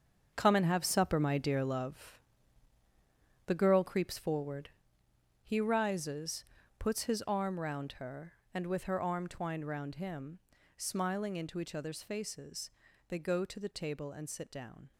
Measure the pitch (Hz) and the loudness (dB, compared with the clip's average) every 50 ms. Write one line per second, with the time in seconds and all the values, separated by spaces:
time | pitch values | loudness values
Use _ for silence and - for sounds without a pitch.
0 | _ _ _ _ _ _ _ - - 208 208 202 185 165 180 180 160 - - 196 | _ _ _ _ _ _ _ 4 6 8 8 8 6 4 4 2 2 2 4 4
1 | 185 - - 156 151 143 143 143 131 147 139 135 135 131 131 131 127 131 147 - | 4 4 4 4 4 4 2 2 2 2 2 2 2 2 0 0 -2 -4 -6 -12
2 | - - - - _ _ _ _ _ _ _ - - _ _ _ _ _ _ _ | -18 -20 -20 -20 _ _ _ _ _ _ _ -20 -20 _ _ _ _ _ _ _
3 | _ _ _ _ _ _ _ _ _ - 185 160 196 190 190 190 180 - - 196 | _ _ _ _ _ _ _ _ _ -2 2 6 8 8 8 8 6 4 0 0
4 | 175 - - - - 170 156 147 143 143 139 139 147 - - _ _ _ _ _ | 0 0 -4 -4 -2 0 0 0 -2 -4 -6 -6 -8 -12 -18 _ _ _ _ _
5 | _ _ _ _ _ _ _ _ _ - 220 220 214 220 226 226 220 208 196 180 | _ _ _ _ _ _ _ _ _ 0 0 2 4 4 4 2 2 2 0 -2
6 | 147 156 143 147 160 160 - - - - - - - _ _ _ - 220 220 - | -2 -4 -6 -4 -6 -6 -6 -8 -10 -14 -20 -20 -20 _ _ _ 0 0 0 0
7 | - - 226 208 - - 202 196 196 190 185 175 160 156 143 143 139 135 - - | 0 0 0 0 0 0 0 2 2 0 -2 -2 -2 -2 -2 -4 -4 -6 -8 -8
8 | 135 127 135 139 151 170 - _ _ _ - 185 175 175 185 180 - - 190 185 | -10 -8 -8 -10 -12 -14 -18 _ _ _ -6 -4 -2 0 -2 -2 0 -2 -2 0
9 | - 175 175 175 180 175 - - 175 165 160 160 151 147 151 147 143 143 139 143 | 0 0 0 -2 -4 -6 -6 -4 -4 -2 -2 -2 -2 -4 -4 -4 -4 -6 -6 -6
10 | 190 190 170 143 135 143 170 - _ _ _ _ _ _ _ - - - - 190 | -6 -6 -4 -6 -8 -10 -12 -16 _ _ _ _ _ _ _ -8 -8 -4 0 0
11 | 185 185 190 202 208 208 190 170 160 160 - 175 170 - - 156 143 160 160 - | 0 2 0 0 -2 -2 -2 -4 -4 -4 -4 -4 -6 -4 -6 -6 -6 -4 -8 -8
12 | - - 208 208 214 - - - - 147 156 - - - _ _ _ - _ _ | -8 -6 -6 -4 -4 -6 -8 -10 -14 -12 -10 -10 -10 -10 _ _ _ -20 _ _
13 | _ _ 180 170 151 185 175 180 190 - - 202 196 208 _ - 170 151 147 143 | _ _ -6 -4 0 2 2 2 2 -2 -6 -8 -8 -6 _ -4 -4 -4 -4 -4
14 | 147 143 - 147 156 147 - - 156 - - 139 127 113 - - - 139 _ | -6 -8 -6 -8 -8 -8 -6 -8 -8 -10 -8 -10 -10 -10 -14 -16 -20 -20 _